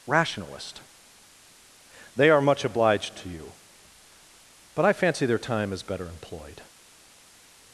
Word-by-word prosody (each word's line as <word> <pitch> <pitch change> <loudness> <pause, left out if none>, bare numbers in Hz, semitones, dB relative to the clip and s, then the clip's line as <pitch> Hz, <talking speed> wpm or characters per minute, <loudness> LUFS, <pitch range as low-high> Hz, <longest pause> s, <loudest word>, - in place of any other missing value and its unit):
Rationalist. - - -2 1.3
They 145 +4 +6
are 150 -2 +6
much 140 0 +2
obliged 115 -5 +1
to 95 - -13
you, 80 -3 -15 1.2
but 155 - +1
I 205 - +6
fancy 175 -8 0
their 115 -4 0
time 105 -5 -4
is 95 -1 -8
better 95 -3 -9
employed. 85 -1 -17
115 Hz, 115 wpm, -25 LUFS, 95-140 Hz, 1.3 s, They